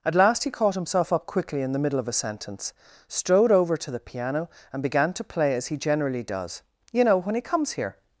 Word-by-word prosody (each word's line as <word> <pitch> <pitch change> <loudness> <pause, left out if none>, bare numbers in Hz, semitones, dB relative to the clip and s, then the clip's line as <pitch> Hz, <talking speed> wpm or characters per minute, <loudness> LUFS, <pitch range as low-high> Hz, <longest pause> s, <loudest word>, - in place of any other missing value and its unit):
At 160 +2 0
last 210 +8 +6
he 285 - -2
caught 215 -5 +2
himself 180 -1 0
up 165 - 0
quickly 165 -7 -2
in 130 0 -3
the 135 - 0
middle 145 -2 0
of 125 - -4
a 120 - -4
sentence, 105 -3 -3 0.3
strode 200 +6 +4
over 175 -4 +5
to 145 - -8
the 120 - -5
piano, 130 +9 -5 0.2
and 135 - -5
began 145 +4 +2
to 230 - -6
play 150 - 0
as 125 +1 -3
he 155 - -4
generally 140 -4 -1
does, 95 -5 -7 0.3
you 245 +1 +4
know, 210 -5 +6
when 200 +4 -3
he 235 - -1
comes 310 +1 -1
here. - - -5
155 Hz, 235 wpm, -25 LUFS, 135-190 Hz, 0.3 s, last